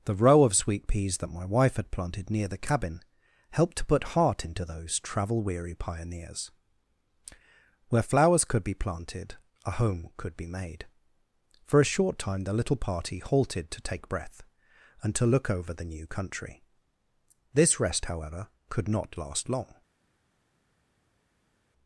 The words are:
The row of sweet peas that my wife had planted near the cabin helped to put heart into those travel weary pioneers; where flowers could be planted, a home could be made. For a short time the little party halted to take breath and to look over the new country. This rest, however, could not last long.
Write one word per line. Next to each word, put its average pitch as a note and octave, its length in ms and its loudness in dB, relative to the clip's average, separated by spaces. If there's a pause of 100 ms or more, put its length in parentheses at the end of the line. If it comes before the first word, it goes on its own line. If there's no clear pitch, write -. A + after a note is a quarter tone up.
The G#2 100 0
row C3+ 280 8
of A#2 120 4
sweet - 320 0
peas G2 320 2
that E2+ 200 -8
my F2+ 60 -6
wife A#2 300 4
had - 160 -4
planted F#2 400 -6
near G#2+ 160 0
the F#2+ 100 -8
cabin F2+ 440 -2 (500)
helped E3+ 260 2
to - 80 0
put - 300 0
heart D3+ 320 2
into E2+ 180 -6
those E2 340 -6
travel A2 440 -2
weary F2 320 -4
pioneers; E2+ 800 -10 (1400)
where A#2 200 2
flowers D#3+ 360 4
could G#2 180 0
be G2 160 -6
planted, F2 560 -6 (300)
a - 60 -4
home F2+ 440 -2
could - 220 -10
be E2+ 100 -8
made. F2 380 -10 (800)
For D3 160 6
a C3+ 100 2
short F#3+ 260 0
time F#2+ 280 -2
the F#2+ 80 -2
little A2 260 0
party F2+ 400 -4
halted A2+ 540 0
to - 80 -12
take - 300 -8
breath - 340 -8 (580)
and G#2 140 -2
to B2 100 2
look B2 240 4
over F2 220 -4
the E2+ 180 -10
new D#2+ 160 -10
country. - 560 -8 (920)
This D#3+ 260 4
rest, F#2+ 260 0
however, E2 440 -8 (180)
could G2+ 220 -2
not - 260 -2
last D2 320 -6
long. B2 280 -6 (2000)